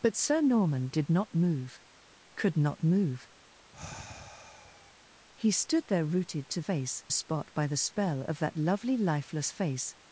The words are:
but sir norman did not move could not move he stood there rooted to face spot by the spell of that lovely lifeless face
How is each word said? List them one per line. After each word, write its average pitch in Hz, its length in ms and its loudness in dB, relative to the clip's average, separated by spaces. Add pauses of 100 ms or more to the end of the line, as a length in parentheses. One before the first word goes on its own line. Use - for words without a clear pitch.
but 226 140 2
sir 311 260 2
norman 185 460 4
did 147 240 0
not 180 240 2
move 160 460 0 (540)
could 180 220 0
not 147 260 2
move 160 460 2 (2000)
he 220 160 2
stood - 340 0
there 175 180 2
rooted 160 440 -2
to - 120 -4
face 151 520 -4
spot - 420 -4
by 151 140 0
the 143 100 -2
spell 160 460 -2
of - 160 -4
that - 180 -2
lovely 202 400 0
lifeless 156 540 -2
face 139 440 -4 (160)